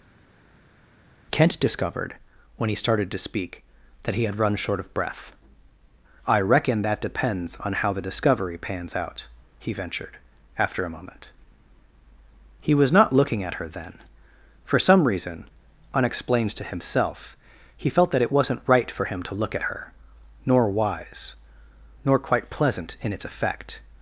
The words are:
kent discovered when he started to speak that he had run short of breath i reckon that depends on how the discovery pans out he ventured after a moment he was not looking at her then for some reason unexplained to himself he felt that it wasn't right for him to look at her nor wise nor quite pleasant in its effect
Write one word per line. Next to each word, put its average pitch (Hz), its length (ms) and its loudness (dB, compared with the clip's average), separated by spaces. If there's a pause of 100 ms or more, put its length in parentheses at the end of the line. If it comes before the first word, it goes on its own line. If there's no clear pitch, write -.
(1300)
kent 165 280 2
discovered 90 560 -2 (400)
when 110 140 -2
he 104 60 -2
started 104 360 0
to 101 60 -4
speak - 460 -6 (400)
that 98 120 -4
he 117 80 0
had 101 140 -4
run 104 180 2
short 98 240 -2
of - 140 -14
breath - 380 -6 (960)
i 113 140 4
reckon 110 420 2
that 107 200 0
depends 98 560 -4
on 98 160 -4
how 101 180 0
the 95 100 -4
discovery 95 560 0
pans 90 380 -8
out - 320 -6 (320)
he 117 120 -6
ventured - 460 -8 (400)
after 101 260 0
a 85 60 -4
moment - 420 -14 (1300)
he 151 140 2
was 143 180 6
not 190 200 6
looking 131 320 2
at 87 120 -6
her 82 120 -8
then 85 320 -14 (640)
for 131 160 2
some 190 260 8
reason 90 420 -2 (460)
unexplained 120 640 0
to 104 80 -8
himself - 720 -4 (400)
he - 140 -2
felt 180 200 4
that 131 120 2
it 117 100 2
wasn't 135 360 0
right 127 220 6
for - 160 -4
him 92 160 -6
to - 140 -6
look 104 180 -2
at - 160 -4
her - 240 -10 (540)
nor 127 240 4
wise 101 680 -2 (680)
nor 135 140 4
quite - 300 0
pleasant 113 520 -2
in 104 100 -2
its - 140 -8
effect - 560 -6 (200)